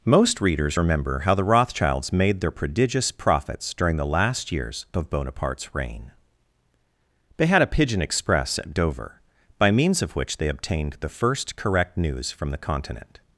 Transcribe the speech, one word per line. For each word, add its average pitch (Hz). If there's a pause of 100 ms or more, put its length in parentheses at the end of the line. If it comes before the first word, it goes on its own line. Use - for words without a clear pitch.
Most 190
readers 76
remember 76
how 92
the 95
Rothschilds 92
made 95
their 85
prodigious 120
profits -
during 82
the 73
last 92
years 64
of 82
Bonaparte's 67
reign. 60 (1200)
They 165
had 180
a 131
pigeon 120
express -
at 80
Dover, 78 (380)
by 101
means 160
of 85
which 67
they 78
obtained 73
the 76
first -
correct 92
news 73
from 73
the 71
continent. - (200)